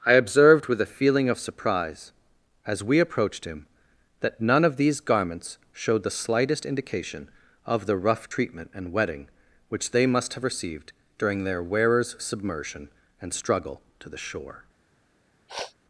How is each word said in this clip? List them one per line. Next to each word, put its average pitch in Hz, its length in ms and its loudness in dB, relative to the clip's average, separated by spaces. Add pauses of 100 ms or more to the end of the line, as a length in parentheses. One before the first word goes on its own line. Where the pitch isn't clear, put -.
I 120 100 6
observed 143 520 8
with 113 160 0
a 107 60 2
feeling 135 420 2
of 117 80 0
surprise, 90 720 -4 (540)
as 101 180 -4
we 131 160 2
approached 123 460 -2
him, 78 220 -12 (540)
that - 200 -4
none 131 240 4
of 143 120 0
these 143 220 2
garments 90 600 -2 (140)
showed 110 280 0
the 101 80 -4
slightest 127 560 -2
indication 98 680 -8 (360)
of 113 200 -2
the 101 120 0
rough 107 320 0
treatment 82 460 -6
and 90 180 -10
wetting 85 360 -2 (420)
which - 200 -6
they 123 160 4
must 123 280 0
have 127 120 -8
received 85 480 -8 (260)
during 101 280 -2
their 90 180 -2
wearer's 117 540 2
submersion 80 720 -8 (320)
and 87 100 -10
struggle 80 480 -4 (200)
to - 100 -18
the 76 80 -14
shore. - 460 -12 (1300)